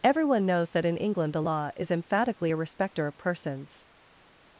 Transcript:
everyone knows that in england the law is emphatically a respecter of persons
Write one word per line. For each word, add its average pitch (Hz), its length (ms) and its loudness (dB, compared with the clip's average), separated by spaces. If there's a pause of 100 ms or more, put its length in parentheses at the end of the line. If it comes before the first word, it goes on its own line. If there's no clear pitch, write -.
everyone 277 440 4
knows 175 240 2
that 170 120 0
in 170 140 2
england 180 360 -2
the 160 100 0
law 156 340 -2
is 170 160 -6
emphatically 180 600 0
a 160 60 0
respecter 160 520 -4
of 147 80 -8
persons 143 680 -6 (760)